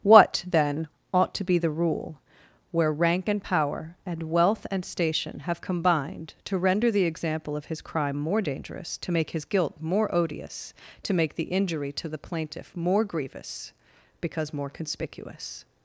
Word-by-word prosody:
What, 210 -3 +10
then, 155 -1 +2 0.3
ought 185 0 +4
to 200 - -1
be 180 -2 +3
the 165 -1 +2
rule, 160 -2 -2 0.5
where 165 -3 +3
rank 170 +5 +2
and 205 -2 +1
power, 160 +2 -1
and 165 -2 -5
wealth 170 +6 +4
and 190 -2 -2
station, 160 -3 -1
have 170 -1 -2
combined 170 -2 0
to 195 - -1
render 190 +6 +4
the 200 -3 +4
example 160 -2 -2
of 150 - -6
his 160 -1 -6
crime 145 -3 -2
more 165 +10 +1
dangerous 150 -1 -5
to 180 - -5
make 165 -2 +1
his 155 -3 -4
guilt 180 -5 +1
more 190 +7 +1
odious 170 -3 -2 0.3
to 200 - 0
make 160 -4 +1
the 165 - -1
injury 165 -7 -1
to 160 - -4
the 155 - -6
plaintiff 160 +1 -7
more 185 +6 +3
grievous, 155 -9 -6 0.5
because 155 -2 -3
more 140 -2 -4
conspicuous? 155 +1 -7
165 Hz, 165 wpm, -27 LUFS, 155-180 Hz, 0.5 s, What